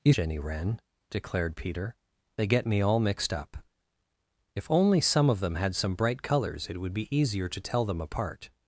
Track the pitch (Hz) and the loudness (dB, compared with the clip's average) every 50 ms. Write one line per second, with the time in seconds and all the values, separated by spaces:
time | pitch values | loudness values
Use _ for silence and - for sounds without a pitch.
0 | _ 147 139 - 87 82 78 73 71 76 76 78 85 101 113 - _ _ _ _ | _ 6 4 6 2 -2 -2 -4 -4 -6 -4 -2 -2 -2 -2 -4 _ _ _ _
1 | _ _ - 104 - - - 92 85 82 80 - - 92 82 87 92 117 - _ | _ _ -8 -8 -6 -4 -2 -2 -2 -2 -4 -6 -8 -6 -6 -4 -6 -8 -10 _
2 | _ _ _ _ _ _ _ - 110 101 117 123 117 117 104 101 101 101 110 117 | _ _ _ _ _ _ _ -2 2 2 2 2 2 2 2 2 4 4 2 2
3 | 113 101 101 - - - 95 80 - _ - - - _ _ _ _ _ _ _ | 2 0 0 -2 -4 -4 -4 -6 -6 _ -14 -16 -16 _ _ _ _ _ _ _
4 | _ _ _ _ _ _ _ _ _ _ _ - - - 156 170 190 202 196 165 | _ _ _ _ _ _ _ _ _ _ _ -10 -2 2 2 4 6 6 4 4
5 | - - - 156 143 143 113 95 95 87 82 82 95 98 92 - - 98 92 - | 4 4 4 4 4 4 4 2 0 -2 -2 0 -2 -2 0 0 -2 -2 0 0
6 | 113 117 127 - - - 143 143 110 85 - 78 - - 87 87 92 92 95 110 | 0 0 0 -4 -2 0 0 0 0 -2 -6 -8 -10 -8 -8 -6 -6 -4 -4 -4
7 | 113 - 139 147 147 123 101 98 92 85 - 98 - - - 123 117 101 90 82 | -4 -2 0 0 0 0 0 -2 -4 -4 -4 -8 -6 -2 -2 -2 0 0 -2 -4
8 | 80 - - - 107 90 - - - - _ _ _ | -4 -4 -4 -4 -4 -4 -6 -12 -18 -20 _ _ _